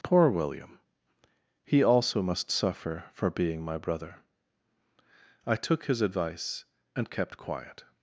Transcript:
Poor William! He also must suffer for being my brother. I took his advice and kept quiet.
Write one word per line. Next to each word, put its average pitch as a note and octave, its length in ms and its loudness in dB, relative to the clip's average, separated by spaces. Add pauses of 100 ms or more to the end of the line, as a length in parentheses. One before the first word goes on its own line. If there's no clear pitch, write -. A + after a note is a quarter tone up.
Poor F3 260 6
William! D2 500 -4 (840)
He C#3+ 200 4
also A#2 380 4
must F2+ 300 -2
suffer E2+ 600 -2
for - 180 -2
being D#2+ 340 -2
my D#2+ 140 -6
brother. D#2+ 420 -6 (1300)
I A#2 100 2
took - 300 -2
his A#2 160 -2
advice F2+ 640 -4 (300)
and A#2 160 -4
kept - 260 -6
quiet. - 460 -10 (200)